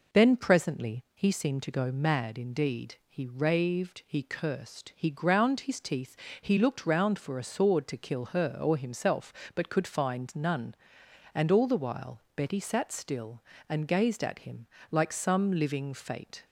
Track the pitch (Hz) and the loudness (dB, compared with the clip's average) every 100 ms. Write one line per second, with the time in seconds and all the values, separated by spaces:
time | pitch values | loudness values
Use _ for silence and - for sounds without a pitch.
0 | _ 202 233 247 - 175 - 139 117 117 | _ 6 8 6 6 6 6 -6 -6 -8
1 | _ _ 196 - 147 135 131 135 127 135 | _ _ 0 0 -2 -2 -4 -2 -2 0
2 | 156 147 113 117 123 123 147 117 120 - | 2 2 -2 -8 -6 -2 -2 -2 -10 -16
3 | _ - 127 127 151 170 175 175 180 - | _ -10 -8 -2 2 2 2 -2 -4 -10
4 | _ 151 - - 160 127 113 - - _ | _ -6 -4 -6 -4 -4 -10 -16 -20 _
5 | 165 139 165 196 240 269 - - - 139 | -4 0 2 4 4 0 -4 -8 -4 -6
6 | 131 - - - - 196 247 - - 160 | -6 -16 -18 -12 2 4 4 2 0 2
7 | 208 196 - 131 117 - 196 170 135 127 | 2 0 -4 -6 -6 2 4 4 0 -12
8 | - 135 120 175 156 - 147 156 127 120 | -4 -4 -2 -2 -2 0 0 0 -2 -2
9 | 196 151 - - - - 175 196 180 - | 0 0 -4 -18 -8 -6 -2 -2 -2 -2
10 | 135 123 127 151 160 156 120 - _ - | -2 -2 -6 -4 -2 -2 -6 -14 _ -20
11 | - - - - 160 202 254 233 127 127 | -20 -20 -8 -2 4 4 4 0 -2 -6
12 | 127 117 _ - 143 202 - 226 - - | -8 -14 _ -6 -4 -4 -2 -2 -2 -10
13 | - 131 110 120 _ - - 156 151 180 | -6 -6 -6 -14 _ -20 -6 -4 0 2
14 | 233 208 139 - - 120 117 - - 156 | 2 0 -6 -6 -14 -14 -16 -20 -2 0
15 | 160 - - 185 202 180 147 139 139 135 | 0 0 0 2 2 0 0 -2 -6 -8
16 | - 120 - - _ | -8 -10 -10 -18 _